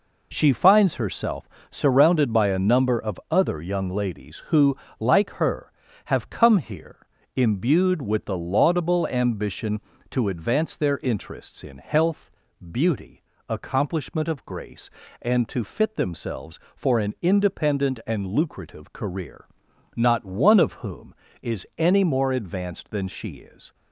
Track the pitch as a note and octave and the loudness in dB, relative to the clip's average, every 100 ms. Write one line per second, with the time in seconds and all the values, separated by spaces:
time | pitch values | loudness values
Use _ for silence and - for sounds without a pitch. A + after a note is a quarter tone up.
0 | _ _ _ - D3+ B2 F3+ G#3+ G3 - | _ _ _ 0 2 6 6 6 4 0
1 | G#2+ - F#2+ C#2+ _ - _ - C#3+ C3 | -6 -4 -6 -6 _ -20 _ 0 2 6
2 | D#3 E3+ C3+ A2 G2+ F#2+ G2 B2 B2+ A#2+ | 6 4 2 2 2 2 4 4 2 0
3 | G#2+ F2+ _ F3 C#3 D#2+ E2+ G2 F#2+ F#2+ | -2 -8 _ 0 0 -2 -4 -2 -2 -2
4 | G2+ E2 C#2 - - D#3 C#3+ C3+ - - | -4 -6 -14 -18 0 4 4 2 -12 -4
5 | A2+ E3+ G3+ - D3 D2 - _ _ - | 2 2 0 -2 -2 -2 -10 _ _ -20
6 | - C3 - - A#3 G#3 - F#2 - - | -4 -4 -4 2 4 4 0 -12 -12 -20
7 | _ _ _ - A#2+ G2+ A2+ E3 F#3 F3 | _ _ _ 0 2 2 2 2 2 0
8 | A2 G#2+ - F#2 E2+ G2 D3 F3 E3 F3 | -2 -2 -2 -4 0 2 2 2 0 0
9 | E3 B2 B2 G#2+ G#2 - A2 A2 _ _ | 0 0 0 0 -4 -4 -4 -4 _ _
10 | _ B2+ G#2 F2 D#2+ C3 D#3+ - D3 C#3 | _ -2 -2 -2 -2 -2 -2 -2 -2 0
11 | B2+ G#2+ - C2+ - - D2 C2+ - D3+ | -2 -2 -4 -12 -12 -14 -14 -14 -2 0
12 | E3 D#3 _ _ _ _ F2 A2 F3 A2+ | 0 -2 _ _ _ _ -8 0 0 0
13 | C#2+ - _ _ - A2 - C3 C#3+ E3 | -6 -20 _ _ -6 -6 -2 -2 0 -2
14 | - D#3 D#3+ D3+ - F2+ B1+ - - - | -4 -4 -4 -4 -6 -10 -10 -16 -20 -20
15 | - - B2 B2 A#2 B2+ A2 - G#3+ - | -20 -8 0 0 0 -2 -6 -2 -2 0
16 | G#2 D#2+ - C#2 D2+ - - _ C3+ A#2 | -4 -4 -6 -8 -10 -16 -20 _ 0 0
17 | G#2 - E3+ G3+ F#3+ - D3+ C#3+ C#3 C3 | 0 -2 2 2 2 0 -2 0 -2 -2
18 | - A2 F#2+ A2 E3 - E2+ D#2 D#2 - | -4 -4 0 0 -2 -6 -12 -14 -16 -8
19 | G2+ F#2 D#2 A1+ - _ _ _ _ - | -6 -4 -8 -12 -20 _ _ _ _ 0
20 | A#2+ A#2 G2 F#2+ E3 A3 C3 - G#2 D2 | 0 0 -4 0 4 4 2 -2 -8 -8
21 | D2 - _ _ A#2+ A2 - - E3+ G3 | -14 -20 _ _ -6 -6 -6 -2 2 2
22 | F#3 C3+ C3+ C3 F#2+ F#2+ F2+ F2+ - G#2+ | 2 0 0 -2 -4 -6 -6 -8 -6 -4
23 | F#2+ - G2+ C2+ - - - _ _ | -4 -6 -10 -10 -16 -20 -20 _ _